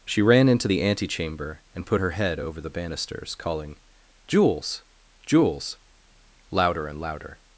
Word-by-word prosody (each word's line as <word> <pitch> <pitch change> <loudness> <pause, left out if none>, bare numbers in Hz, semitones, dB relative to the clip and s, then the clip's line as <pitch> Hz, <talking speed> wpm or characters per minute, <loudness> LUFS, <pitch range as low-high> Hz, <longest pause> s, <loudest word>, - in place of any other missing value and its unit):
She 105 - +1
ran 125 +5 +8
into 120 -3 +3
the 95 -3 +2
antechamber, 80 -6 -3
and 90 0 -9
put 105 0 +1
her 95 -2 -1
head 95 -3 -2
over 80 0 -8
the 80 - -10
banisters, 85 -3 -7
calling, 75 -3 -7 0.5
"Jules! - - +2 0.4
Jules!" - - +2 0.7
louder 90 -4 +1
and 75 0 -10
louder. 80 -3 -9
85 Hz, 145 wpm, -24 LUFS, 80-100 Hz, 0.7 s, ran